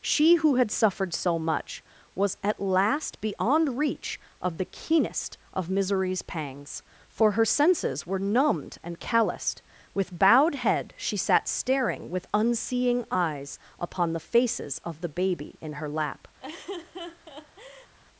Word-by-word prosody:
She 320 +3 +5
who 310 -5 +3
had 245 -4 +3
suffered 195 -5 +1
so 170 0 +1
much 160 -1 -3 0.3
was 200 0 0
at 210 +1 0
last 200 +10 +1
beyond 260 +6 +1
reach 295 +1 -2 0.2
of 180 -3 -2
the 185 - -2
keenest 325 - -1 0.2
of 185 -2 -3
misery's 190 -1 0
pangs, 145 -3 -7 0.3
for 220 -2 +3
her 225 +2 +3
senses 225 - +2
were 190 +1 -1
numbed 205 - +1
and 170 0 -8
calloused. 230 -1 0 0.3
With 190 -2 -3
bowed 255 - +6
head - - 0
she - - -2
sat - - +3
staring 260 -2 0
with 180 0 -4
unseeing 240 +2 +1
eyes 150 -6 -2 0.2
upon 175 -1 -2
the 165 - -2
faces 235 - 0
of 165 -2 -8
the 175 - -3
baby 180 -1 -3
in 155 -1 -7
her 150 0 -6
lap. 150 0 -4
195 Hz, 140 wpm, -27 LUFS, 170-245 Hz, 0.3 s, bowed